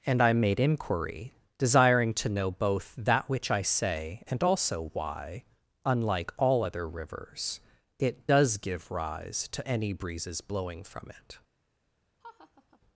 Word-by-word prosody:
And 130 -3 +3
I 115 -1 +7
made 105 -3 +2
inquiry, 135 -3 -1 0.2
desiring 125 -2 +6
to 110 - 0
know 100 -2 -1
both 100 +1 -2
that 115 +2 +2
which 130 -2 -2
I 100 - +2
say 80 +1 -1
and 130 +3 -3
also 180 - +1
why, - - -7 0.4
unlike 110 -9 0
all 130 -3 +3
other 85 -6 -4
rivers, 80 -1 -7 0.4
it - - -2
does 140 -6 +5
give 90 -4 -7
rise 80 -3 -4
to - - -7
any 110 -6 -2
breezes 85 -2 -6
blowing 90 -4 -7
from - - -14
it. - - -18
105 Hz, 135 wpm, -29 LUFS, 90-125 Hz, 0.4 s, I